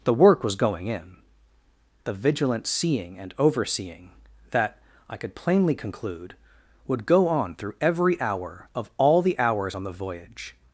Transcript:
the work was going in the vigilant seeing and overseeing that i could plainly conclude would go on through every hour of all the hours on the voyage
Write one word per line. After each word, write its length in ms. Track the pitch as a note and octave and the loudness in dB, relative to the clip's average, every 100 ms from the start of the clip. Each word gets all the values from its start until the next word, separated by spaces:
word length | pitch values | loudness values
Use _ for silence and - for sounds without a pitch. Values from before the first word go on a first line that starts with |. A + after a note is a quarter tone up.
the 100 | - | 0
work 300 | A#2 G3 E3+ | 6 8 6
was 120 | A2+ | 0
going 320 | G2 A2+ F2 G2 | 0 -2 -2 -6
in 300 | G#2 E2 - _ _ _ _ _ _ _ _ | -8 -10 -20 _ _ _ _ _ _ _ _
the 80 | - | -10
vigilant 520 | G2 B2+ D3 C3+ A2+ | 0 0 2 -2 -2
seeing 540 | - - E3+ C3 F2 F#2+ | -4 -2 0 -2 -4 -12
and 160 | F#2+ - | -12 2
overseeing 720 | D3 C3 G2+ - F#2 E2 F2+ - - - - | 2 2 -2 -4 -8 -14 -20 -20 -20 -20 -4
that 300 | B2 G#2+ - _ _ - | -2 -2 -6 _ _ -16
i 80 | |
could 200 | A#2 G2+ | -10 -10
plainly 400 | - - F#3+ F3+ | -6 0 2 2
conclude 600 | C#3 G#2+ - G#2+ E2+ F2+ - _ _ _ _ - | 0 -6 -8 -8 -8 -14 -18 _ _ _ _ -4
would 180 | B2+ | -4
go 220 | G#2 F3 F3 | 2 4 4
on 260 | D#3 F#2+ | 0 -2
through 220 | D#2+ G#2 - | -6 -10 -2
every 400 | D#3 E3+ F3+ - | -2 2 0 2
hour 480 | A#2+ F#2+ F2+ F2+ - | -2 -4 -6 -12 -10
of 160 | B2 A2 - | -10 -10 2
all 240 | C3+ E3+ | 4 4
the 160 | F3+ - | 2 2
hours 380 | A#2+ G#2+ G2 | 0 0 -2
on 100 | G2 | -4
the 80 | G2 | -8
voyage 640 | F2+ F#2+ F2 E2+ A2+ - - _ | -6 -8 -8 -12 -16 -16 -18 _